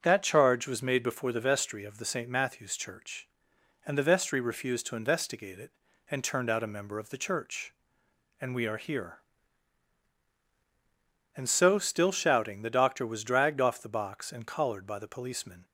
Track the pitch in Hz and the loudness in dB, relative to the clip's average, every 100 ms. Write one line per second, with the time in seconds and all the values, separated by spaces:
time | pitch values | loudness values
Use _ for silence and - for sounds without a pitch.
0 | 170 196 - 156 135 123 139 120 127 127 | 6 4 6 6 6 4 0 -4 2 2
1 | 117 - 127 117 127 135 - 107 101 104 | 2 -2 -2 0 2 0 0 -8 -12 -8
2 | 117 127 120 127 135 - 95 - - 92 | -6 -6 -2 -2 -2 -4 -10 -10 -10 -12
3 | - - - _ _ _ _ _ - 143 | -14 -14 -16 _ _ _ _ _ -2 2
4 | 139 180 - 139 120 - 131 120 - 113 | 4 4 4 0 0 -4 -4 -4 -4 -4
5 | 110 160 - 110 98 92 113 _ _ _ | 0 0 0 -8 -12 -14 -16 _ _ _
6 | _ 139 - 131 117 113 110 104 101 104 | _ -4 -2 -2 0 0 0 -6 -8 -8
7 | 107 135 - 175 - - - _ _ _ | -8 -8 -2 -2 -2 -10 -12 _ _ _
8 | _ _ _ _ 131 127 113 107 - 139 | _ _ _ _ -6 -2 -2 -2 -4 -6
9 | 87 - _ _ _ _ _ _ _ _ | -6 -14 _ _ _ _ _ _ _ _
10 | _ _ _ _ _ _ _ _ _ _ | _ _ _ _ _ _ _ _ _ _
11 | _ _ _ - 127 - 180 202 - - | _ _ _ -8 -2 6 6 6 0 0
12 | 180 185 165 123 110 101 113 123 131 - | 0 2 4 4 2 -6 0 4 4 2
13 | 117 113 107 127 147 139 127 - 113 110 | -6 -6 2 4 4 4 0 0 -6 -6
14 | 98 101 - 120 110 - 139 101 98 104 | -6 -8 -12 -12 -10 -2 -2 -2 -8 -8
15 | 104 - 127 123 - 87 90 | -8 -10 -8 -8 -10 -16 -20